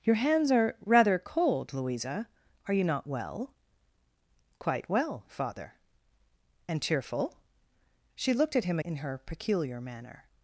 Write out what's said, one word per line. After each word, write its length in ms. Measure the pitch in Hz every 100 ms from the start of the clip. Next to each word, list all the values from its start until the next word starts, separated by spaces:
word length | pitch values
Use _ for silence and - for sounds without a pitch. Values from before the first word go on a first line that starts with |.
'Your 120 | -
hands 360 | 220 269 320 294
are 240 | 247 220 -
rather 340 | 196 233 208 185
cold, 540 | - - 339 143 123
Louisa. 540 | 135 127 120 123 165 226 _ _ _ -
Are 60 |
you 100 | 196
not 240 | 180 143 -
well?' 440 | 135 85 113 269 _ _ _ _ _ _ _ _ _ _ _
'Quite 300 | - 131 -
well, 340 | 202 233 139 -
father.' 480 | - 127 104 82 _ _ _ _ _ _ _ _ _ -
'And 140 | 160
cheerful?' 560 | - 147 - 123 269 - _ _ _ _ _ _ _
She 180 | - -
looked 220 | 226 302
at 100 | 262
him 140 | 180 170
in 140 | 151 151
her 200 | 143 135
peculiar 640 | - - - 196 139 120
manner. 460 | 123 120 120 123 _ _